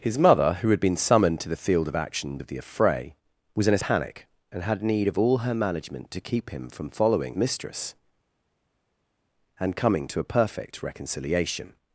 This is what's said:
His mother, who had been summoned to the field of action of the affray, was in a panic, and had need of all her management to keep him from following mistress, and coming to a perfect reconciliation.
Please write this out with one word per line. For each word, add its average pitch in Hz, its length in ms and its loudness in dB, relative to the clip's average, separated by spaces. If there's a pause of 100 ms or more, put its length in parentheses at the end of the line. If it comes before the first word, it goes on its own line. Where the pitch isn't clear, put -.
His 117 160 -2
mother, 92 380 6
who 110 160 0
had 101 80 4
been 92 180 2
summoned 92 440 4
to - 80 -10
the 80 120 -4
field 85 260 2
of 73 80 -6
action 71 440 -6
of 65 80 -10
the 67 120 -8
affray, 71 560 -2 (420)
was 104 100 2
in 104 80 6
a 101 100 0
panic, - 480 -4 (260)
and 90 100 -8
had 101 200 -4
need 107 240 0
of 90 100 -2
all 120 220 2
her 117 160 -4
management 82 560 -6
to 92 100 -8
keep - 300 -4
him 64 180 -10
from 73 220 -10
following 90 460 0
mistress, - 600 -4 (1600)
and 92 200 -4
coming 87 320 0
to - 100 -4
a - 80 -4
perfect - 560 -2
reconciliation. 80 920 -4 (200)